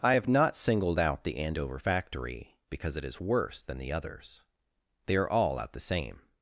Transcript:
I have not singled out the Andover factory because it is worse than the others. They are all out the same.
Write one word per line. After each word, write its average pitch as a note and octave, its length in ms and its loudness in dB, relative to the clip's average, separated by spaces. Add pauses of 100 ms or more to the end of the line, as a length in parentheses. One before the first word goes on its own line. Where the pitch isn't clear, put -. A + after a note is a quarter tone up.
I B2+ 120 6
have B2 140 2
not C#3 280 4
singled F#2+ 420 2
out D#2 260 0
the C#2 120 -4
Andover D2 420 -2
factory B1+ 840 -4 (100)
because D2 260 -6
it C#2+ 80 -4
is C2+ 160 -8
worse F#2 440 -2
than C2 160 -8
the C2 120 -6
others. - 500 -6 (680)
They F#2+ 80 4
are F#2+ 140 2
all E2+ 280 2
out A1 160 -8
the - 60 -8
same. B1+ 420 -2 (200)